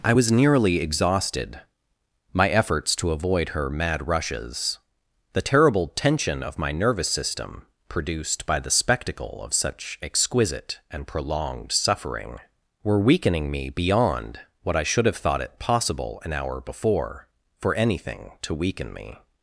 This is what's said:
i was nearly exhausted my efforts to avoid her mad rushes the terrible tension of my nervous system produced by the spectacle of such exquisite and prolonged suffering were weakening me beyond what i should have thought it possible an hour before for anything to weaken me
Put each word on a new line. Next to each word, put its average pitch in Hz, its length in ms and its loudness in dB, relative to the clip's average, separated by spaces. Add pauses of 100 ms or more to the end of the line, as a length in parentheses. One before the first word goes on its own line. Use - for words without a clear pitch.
i 117 100 4
was 117 200 4
nearly 117 480 6
exhausted 80 800 0 (720)
my 92 180 4
efforts 82 480 2
to 85 140 0
avoid 82 380 0
her 71 200 -4
mad 76 380 -2
rushes 64 720 -4 (540)
the 95 80 2
terrible 135 480 4
tension 139 520 0
of - 180 -8
my 73 120 -2
nervous 92 380 0
system - 560 -6 (240)
produced 80 580 -4
by 76 140 0
the 67 100 -6
spectacle - 720 -2
of - 100 -6
such - 480 -4
exquisite - 800 -2 (100)
and 71 180 -10
prolonged 71 640 -4
suffering 58 680 -2 (440)
were 104 160 4
weakening 95 520 4
me 69 180 -4
beyond 87 680 0 (240)
what 82 140 0
i 78 60 2
should 113 240 2
have 98 100 2
thought 71 240 0
it - 180 -10
possible 71 640 -2
an 82 80 -6
hour 67 300 -4
before 78 680 -2 (320)
for 92 160 0
anything - 680 -2
to - 120 -4
weaken 76 380 -2
me 50 240 -14 (260)